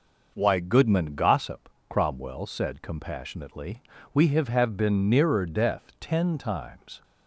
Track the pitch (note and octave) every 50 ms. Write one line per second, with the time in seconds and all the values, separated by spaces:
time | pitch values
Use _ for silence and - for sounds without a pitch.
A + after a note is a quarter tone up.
0 | _ _ _ _ _ _ _ G#2 G2 G2+ G2 F#2 F2 F2+ A2 C3 C#3 A2+ G2+ F#2
1 | E2 D2+ D2 C#2+ E2+ F#2 B2+ C#3+ - - - - _ - _ _ _ _ - G#2
2 | F2 D#2 C#2 C2 C2+ C2 B1+ C#2 G2 - - - G2 C#2+ C#2 - - - F2 D2+
3 | - - D#2+ C2 C2+ - - D#2+ D2 C#2 _ D2+ D2 E2 A2+ - _ _ - -
4 | - - _ C#3 E3 D#3 C#3 D#3 D3 A#2 A#2 B2+ B2 A#2 G#2 F2+ A2 G#2 G2+ G2
5 | G2 G2+ A#2 C3+ D#3+ E3 C3 G2+ F#2 F2 D#2 G#2 A2+ A#2 - - _ - _ _
6 | - - D#3+ E3 F3 F3+ E3 C#3+ - A#2 G2 D#2 B1 B1 B1+ - _ - - -
7 | _ _ _ _ _